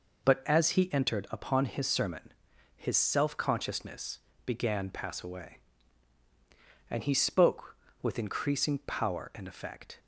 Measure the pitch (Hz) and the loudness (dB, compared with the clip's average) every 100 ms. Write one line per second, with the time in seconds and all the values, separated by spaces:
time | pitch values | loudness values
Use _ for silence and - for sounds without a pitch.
0 | _ _ - 135 - 156 156 - 185 139 | _ _ 4 4 4 4 4 2 2 2
1 | 127 107 101 - - 131 135 - 135 - | 2 0 -4 -8 0 2 2 -2 -2 0
2 | 98 80 - - _ - _ _ - - | -2 -4 -12 -20 _ -20 _ _ -2 0
3 | - 147 151 - - 117 - - - - | 2 2 0 0 0 0 -2 -6 -8 -10
4 | - - _ _ - 120 113 104 95 - | -12 -12 _ _ -6 -2 0 0 -2 -4
5 | 95 - 90 90 82 - _ _ _ _ | -6 -6 -8 -10 -12 -18 _ _ _ _
6 | _ _ _ _ _ - - - _ 117 | _ _ _ _ _ -20 -20 -20 _ -4
7 | 143 135 - - 165 - - - - _ | 0 0 2 6 6 4 -16 -20 -20 _
8 | 120 110 107 - - 143 - 143 - - | -4 -2 -4 -2 -2 0 -2 -2 -4 -2
9 | 107 87 - - 92 - - - - - | 0 -2 -8 -10 -12 -10 -10 -10 -16 -18